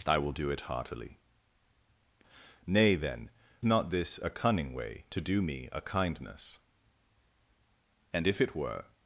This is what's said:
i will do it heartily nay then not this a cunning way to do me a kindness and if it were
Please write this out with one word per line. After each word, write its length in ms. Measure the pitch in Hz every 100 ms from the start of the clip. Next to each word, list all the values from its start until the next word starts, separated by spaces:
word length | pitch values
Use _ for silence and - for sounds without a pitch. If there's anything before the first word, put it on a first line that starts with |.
| 76
i 100 | 76
will 140 | 71
do 180 | 69 71
it 120 | 69
heartily 580 | - 62 62 58 58 - _ _ _ _ _ _ _ _ _ _ _ - - - -
nay 280 | 98 107
then 340 | 90 73 60 55 _ _ _
not 260 | 113 113 87
this 300 | 90 85 -
a 80 | 87
cunning 440 | - 117 101 67
way 320 | 64 55 - -
to 100 | -
do 220 | 80 101
me 260 | 87 67 64
a 100 | 76
kindness 800 | - 98 92 78 50 - - - _ _ _ _ _ _ _ _ _ _ _ _ _ _ _
and 140 | 87 87
if 140 | 95
it 140 | 131 80
were 300 | 65 50 - _